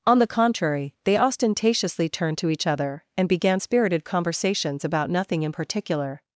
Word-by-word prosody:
On 240 Hz, +1 st, +8 dB
the 240 Hz, -, +6 dB
contrary, 170 Hz, -, 0 dB
they 200 Hz, +2 st, +4 dB
ostentatiously 225 Hz, -8 st, +1 dB
turned 160 Hz, -1 st, -3 dB
to 170 Hz, -, -1 dB
each 155 Hz, +1 st, -1 dB
other 145 Hz, -1 st, -2 dB
and 185 Hz, 0 st, +2 dB
began 185 Hz, +1 st, +2 dB
spirited 195 Hz, -7 st, +1 dB
conversations 170 Hz, -4 st, -1 dB
about 155 Hz, -2 st, -1 dB
nothing 180 Hz, -3 st, -1 dB
in 155 Hz, 0 st, -3 dB
particular. 155 Hz, -5 st, -4 dB
175 Hz, 160 wpm, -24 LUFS, 155-205 Hz, -, On